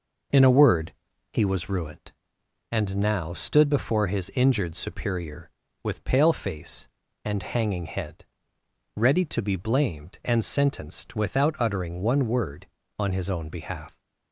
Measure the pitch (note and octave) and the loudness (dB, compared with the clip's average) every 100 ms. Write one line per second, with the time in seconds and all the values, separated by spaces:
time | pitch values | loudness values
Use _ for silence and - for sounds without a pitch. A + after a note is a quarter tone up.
0 | _ _ _ C#3 C3 B2+ C#3 E2 D#2+ _ | _ _ _ 6 6 8 8 6 -2 _
1 | _ _ _ - G2+ F#2+ - F#2+ D#2 D#2 | _ _ _ 0 2 0 -2 -4 -4 -10
2 | - _ _ _ _ _ _ A2+ G2 G2 | -20 _ _ _ _ _ _ -2 -2 0
3 | G#2 G#2 D#2+ E2+ - D3 D3+ C#3 - A2 | 0 0 -4 -6 0 2 4 0 0 0
4 | G2 G2 - - C3 A2+ F2 E2 - - | 0 -2 -4 2 2 2 -2 -4 -6 -4
5 | G2+ F2+ E2 D2+ E2 _ _ _ A2 - | -4 -4 -6 -10 -16 _ _ _ -6 -4
6 | - C3 D#3+ D#3 G2+ D#2 D#2+ - - _ | 0 2 2 0 -6 -8 -10 -12 -14 _
7 | _ _ G#2+ G2+ - A#2+ G#2+ F#2 E2 - | _ _ -4 -4 -2 -2 -2 -2 -4 -6
8 | D#2 - - _ _ _ _ _ _ - | -8 -12 -20 _ _ _ _ _ _ 0
9 | A#2+ D#3 F3 - G2+ F#2+ G#2+ B2+ C3 D2+ | 2 2 0 -2 -2 -2 0 0 0 -4
10 | D2+ - - A#2 A2 - C#3+ - D#2 - | -14 -10 -2 0 2 2 0 -2 -10 -10
11 | - G#2+ G#2 C3+ D3 - A#2 G2 E2+ F2 | -8 -4 -2 0 -2 0 -2 -2 -4 -2
12 | G2+ C#3+ A#2 B2 E2 C#2+ - _ _ - | 0 0 2 0 -2 -8 -18 _ _ -4
13 | G2+ F#2 F2+ F2 D#2+ E2+ - E2+ D#2 _ | -2 0 -2 -4 -4 -8 -8 -10 -10 _
14 | _ _ _ | _ _ _